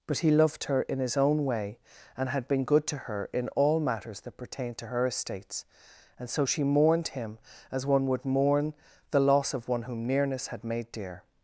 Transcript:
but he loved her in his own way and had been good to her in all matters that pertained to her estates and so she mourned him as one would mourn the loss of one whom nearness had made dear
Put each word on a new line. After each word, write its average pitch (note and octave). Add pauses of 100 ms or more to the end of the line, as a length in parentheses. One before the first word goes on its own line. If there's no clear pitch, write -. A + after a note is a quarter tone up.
but D3
he D#3+
loved D3+
her C3+
in C3
his B2+
own D3
way A2 (380)
and C3
had C3
been C3+
good D3
to D3
her G#2
in B2
all D3
matters A#2+
that -
pertained A#2+
to A#2
her B2
estates - (540)
and B2
so C#3+
she C#3+
mourned D3+
him A2 (340)
as C3
one C3+
would B2+
mourn C#3+ (380)
the D3
loss C#3
of B2
one A#2+
whom A#2
nearness C3+
had -
made A#2
dear F#2 (200)